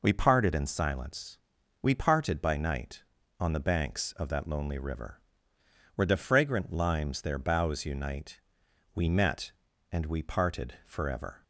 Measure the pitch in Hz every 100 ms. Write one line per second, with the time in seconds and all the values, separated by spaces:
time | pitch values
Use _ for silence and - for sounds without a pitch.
0 | - 101 143 127 110 76 71 - 78 67
1 | 65 - - - _ _ _ _ 135 135
2 | - 160 151 78 80 73 80 67 58 -
3 | _ _ _ _ 87 78 73 85 73 -
4 | - - 73 73 - 76 73 69 67 64
5 | 55 - _ _ _ _ _ _ _ -
6 | 92 98 - 131 147 117 - 82 85 78
7 | 73 67 80 69 67 82 82 73 - 69
8 | 71 71 - - _ _ _ _ _ -
9 | 82 90 95 - - _ _ _ _ 85
10 | 78 80 73 - 90 - 64 - _ -
11 | 71 62 50 -